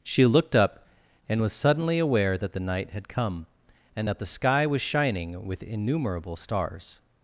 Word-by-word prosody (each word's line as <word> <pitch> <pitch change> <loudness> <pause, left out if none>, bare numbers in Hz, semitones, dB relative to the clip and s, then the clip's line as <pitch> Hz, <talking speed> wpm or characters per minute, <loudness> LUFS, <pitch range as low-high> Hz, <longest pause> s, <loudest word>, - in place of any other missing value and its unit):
She 130 - +5
looked 155 +4 +4
up, 100 -4 +3 0.4
and 110 +1 +1
was 110 -2 0
suddenly 155 +7 +2
aware 110 - +2
that 100 -1 -6
the 95 - -5
night 95 +1 -4
had 105 -1 -10
come, 90 -9 -4 0.5
and 110 0 -2
that 105 0 -3
the 105 - -6
sky 135 +9 +3
was 140 -3 0
shining 95 - -1
with 95 -2 -8
innumerable 105 - -3
stars. - - -6
110 Hz, 175 wpm, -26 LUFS, 95-140 Hz, 0.5 s, She